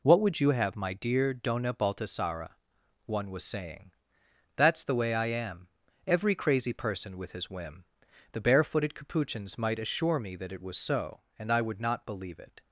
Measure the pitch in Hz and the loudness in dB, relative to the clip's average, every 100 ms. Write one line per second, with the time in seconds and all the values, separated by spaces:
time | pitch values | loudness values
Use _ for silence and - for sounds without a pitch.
0 | 135 175 208 - 143 127 101 104 95 95 | 8 8 6 4 2 4 0 0 -4 -2
1 | 120 127 135 127 127 120 123 123 101 - | 0 0 0 -2 -2 -2 -2 0 0 0
2 | 107 - 90 82 82 - _ _ _ _ | -4 -2 -2 -4 -10 -14 _ _ _ _
3 | - 107 101 95 - 104 87 76 90 _ | -4 -4 -4 -6 -6 -6 -8 -12 -18 _
4 | _ _ _ _ _ - 151 165 - 123 | _ _ _ _ _ 4 4 4 -2 0
5 | 117 113 117 117 92 87 92 _ _ _ | 0 0 0 -2 -6 -10 -16 _ _ _
6 | - 170 208 190 - 135 123 117 117 98 | -2 0 2 0 2 2 2 -2 -4 -4
7 | 101 92 90 92 - 92 80 82 - _ | -6 -8 -8 -8 -8 -8 -10 -12 -20 _
8 | _ - _ 113 110 135 151 156 147 - | _ -20 _ 0 6 6 6 0 0 -6
9 | - 165 143 110 98 - 110 110 113 - | -4 -2 0 -4 -6 -2 -2 -2 -4 -2
10 | 165 156 101 90 92 92 92 - - 135 | 0 0 -2 -8 -8 -6 -6 -2 0 0
11 | 82 - _ - 110 117 113 101 117 117 | -2 -10 _ -10 0 2 2 -2 -2 -2
12 | - 98 92 82 95 - _ | -4 -8 -8 -10 -16 -20 _